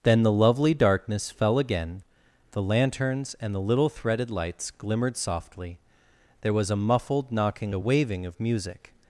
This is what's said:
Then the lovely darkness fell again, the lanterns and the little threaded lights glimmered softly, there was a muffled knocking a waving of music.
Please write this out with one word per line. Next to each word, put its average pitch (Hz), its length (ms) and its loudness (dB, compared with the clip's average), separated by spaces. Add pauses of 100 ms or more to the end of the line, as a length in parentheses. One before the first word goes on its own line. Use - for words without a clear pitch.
Then 113 200 6
the 110 80 4
lovely 120 420 4
darkness 104 560 2
fell 110 300 0
again, 95 420 -4 (520)
the 104 80 -4
lanterns 131 800 -2
and 104 140 -6
the 98 60 -2
little 123 300 2
threaded 117 420 -4
lights 87 400 -6
glimmered 113 440 -4
softly, 87 640 -8 (640)
there 107 120 0
was 104 180 0
a 104 40 2
muffled 123 560 0
knocking 104 440 -2
a 95 60 -4
waving 107 480 0
of 87 140 -12
music. 110 560 -4 (140)